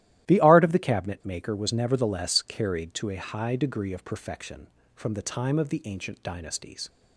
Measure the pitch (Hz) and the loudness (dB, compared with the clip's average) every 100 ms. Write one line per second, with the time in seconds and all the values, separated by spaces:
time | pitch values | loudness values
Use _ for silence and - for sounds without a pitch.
0 | _ _ - 190 151 170 170 175 - 104 | _ _ 4 6 10 10 8 2 0 -2
1 | 90 98 98 90 - 104 104 117 120 131 | -2 -8 -8 -8 -6 -4 -2 -2 0 2
2 | 113 92 87 - - - 104 85 82 - | 0 -2 0 -2 -2 -4 -2 -2 -6 -6
3 | 107 95 - 107 113 127 139 113 98 90 | -6 -6 -8 -6 -2 0 -2 -2 -4 -6
4 | - 107 - 80 - 67 67 _ _ - | -8 -8 -8 -12 -12 -16 -18 _ _ -8
5 | 123 104 - - 127 151 143 101 104 95 | -6 -4 -6 -4 0 0 0 -4 -6 -10
6 | - - - 87 - - - - - _ | -10 -10 -10 -10 -10 -10 -12 -14 -16 _
7 | _ | _